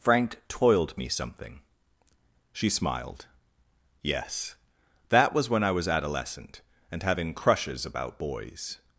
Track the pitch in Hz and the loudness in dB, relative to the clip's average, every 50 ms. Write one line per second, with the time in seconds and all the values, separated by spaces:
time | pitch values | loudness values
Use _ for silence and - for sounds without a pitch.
0 | - 123 117 120 123 113 - - _ _ - - 127 123 107 92 80 78 - - | 6 4 4 4 4 -2 -6 -12 _ _ -2 4 6 6 8 6 4 0 -2 -8
1 | 64 60 - - 64 60 - - - - 62 - _ _ _ _ _ _ _ _ | -6 -4 -4 -4 -4 -8 -8 -12 -16 -16 -16 -18 _ _ _ _ _ _ _ _
2 | _ _ _ _ _ _ _ _ _ _ _ - 110 104 - - - 76 62 62 | _ _ _ _ _ _ _ _ _ _ _ -2 0 0 0 0 0 -2 -2 -4
3 | 62 - - - - _ _ _ _ _ _ _ _ _ _ _ _ _ _ _ | -6 -10 -12 -16 -20 _ _ _ _ _ _ _ _ _ _ _ _ _ _ _
4 | - 73 71 65 - - - - - - - _ _ _ _ _ _ _ _ _ | -4 -2 -2 -2 -4 -8 -10 -10 -10 -12 -14 _ _ _ _ _ _ _ _ _
5 | _ _ 117 117 139 - - 151 131 120 117 107 104 98 92 90 82 90 80 80 | _ _ 4 6 6 6 2 -2 0 2 2 2 2 2 2 0 0 0 0 0
6 | 73 73 73 67 62 - - 67 - - - - _ _ _ _ _ _ - 85 | 0 -2 -4 -4 -6 -8 -12 -14 -16 -18 -20 -20 _ _ _ _ _ _ -10 -4
7 | 98 95 92 87 82 82 78 - - 127 110 - - - 67 62 - 71 64 62 | -2 -2 -2 0 -2 -6 -6 2 4 4 4 4 0 -8 -8 -8 -10 -8 -6 -6
8 | 65 64 - _ 80 73 67 55 52 58 - - - - - - _ _ _ | -6 -6 -6 _ -6 -6 -6 -6 -10 -12 -14 -12 -12 -12 -14 -16 _ _ _